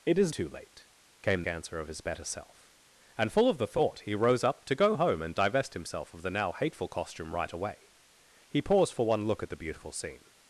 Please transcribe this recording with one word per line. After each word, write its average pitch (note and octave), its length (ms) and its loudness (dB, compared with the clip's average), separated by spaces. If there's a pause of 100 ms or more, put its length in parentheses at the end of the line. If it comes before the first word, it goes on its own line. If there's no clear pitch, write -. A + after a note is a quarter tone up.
"It E3+ 120 4
is F3+ 160 4
too F2+ 160 -4
late," - 400 -16 (340)
came F#2+ 240 2
answer E2+ 320 -6
of D#2 100 -6
his D#2 120 -10
better D#2+ 240 -6
self; - 500 -14 (440)
and G#2+ 140 2
full A#3+ 180 6
of F3+ 80 -2
the G#2+ 80 2
thought, - 340 0
he G#2 140 -4
rose A#2+ 300 4
up B2 220 0
to - 80 0
go G#3 220 4
home C#3+ 240 2
and D#2+ 140 -4
divest G2+ 400 0
himself E2+ 400 -8
of E2+ 80 -16
the F#2 80 -4
now F#2+ 220 -2
hateful C#3 360 -4
costume D#2+ 460 -6
right E2 180 -2
away. F2+ 400 -8 (560)
He C#3+ 140 0
paused G3 320 4
for A#2+ 120 0
one G#2+ 200 2
look G#2+ 160 0
at F2 80 -8
the - 60 -8
beautiful D#2+ 360 -10
scene. C2+ 320 -10 (260)